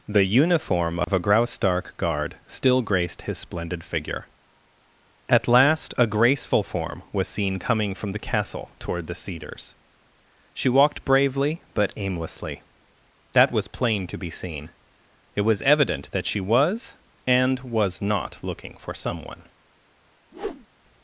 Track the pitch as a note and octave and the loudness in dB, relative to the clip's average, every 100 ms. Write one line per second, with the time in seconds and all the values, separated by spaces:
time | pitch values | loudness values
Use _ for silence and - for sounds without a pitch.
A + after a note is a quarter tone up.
0 | - G2+ G2 A2+ E3+ E3+ - F2 E2+ E2+ | 2 2 4 4 4 2 2 2 2 0
1 | E2+ F#2+ F#2+ G#2+ A#2+ - G2 F2+ - - | 0 0 4 4 2 0 0 0 -4 -4
2 | F2 D2+ D2+ - - - C3 B2+ G#2 F#2+ | -2 0 -4 -8 -14 0 2 2 2 0
3 | F2 - - F#2 - F2 E2+ E2+ - D#2+ | 0 -4 -6 -6 -6 -6 -4 -6 -4 -6
4 | D#2 D#2 - _ _ _ _ _ _ _ | -4 -8 -8 _ _ _ _ _ _ _
5 | _ _ - B2 - B2 C#3 D#3 - - | _ _ 2 2 6 6 6 2 -2 0
6 | A#2 G#2+ A#2+ C#3 - A#2 G2 F2+ E2 - | 2 4 4 2 0 0 0 -4 -4 -6
7 | - G2+ F#2 - G2 F#2+ - A2 G#2 F#2 | -4 -2 0 0 -2 -2 0 0 0 -4
8 | G#2 F#2+ - A2 G2+ - - _ - F2 | -6 -6 -2 -2 -2 -8 -10 _ -6 -4
9 | E2 E2+ - E2+ - - - - _ _ | -4 -6 -6 -8 -10 -12 -14 -18 _ _
10 | _ _ _ _ _ - C3 B2+ D3 - | _ _ _ _ _ -2 2 4 4 2
11 | - C3+ C#3 C3+ C#3+ E3 _ - G#2 - | 2 2 4 0 -2 -2 _ -2 -2 -2
12 | G2 F2+ E2 - E2+ C#2+ _ _ _ _ | -4 -4 -4 -6 -6 -8 _ _ _ _
13 | _ _ _ B2+ C3+ A#2 - - A#2+ G#2+ | _ _ _ 2 4 2 -4 -2 -2 0
14 | F2+ F#2 E2+ - F2+ D2+ D2+ _ _ _ | -4 -6 -8 -8 -8 -8 -12 _ _ _
15 | _ _ _ - G#2 G2+ C3+ D3+ G#2+ D2 | _ _ _ -2 0 2 2 2 2 -2
16 | - F#2+ - G#2+ F#2+ A#2 D#3 A3+ - - | -4 -4 -2 -4 2 2 2 -2 -10 -16
17 | _ _ - B2+ B2+ C3 B2+ A2+ G2+ - | _ _ 0 2 2 0 -2 0 0 0
18 | G2+ G2+ B1 - F#2 F2 - - - - | 0 0 -2 -6 -6 -6 -10 -12 -10 -6
19 | - E2+ - - - _ _ _ _ _ | -4 -6 -10 -14 -18 _ _ _ _ _
20 | _ _ _ E4+ G4 - - _ _ _ | _ _ _ -10 -10 -10 -20 _ _ _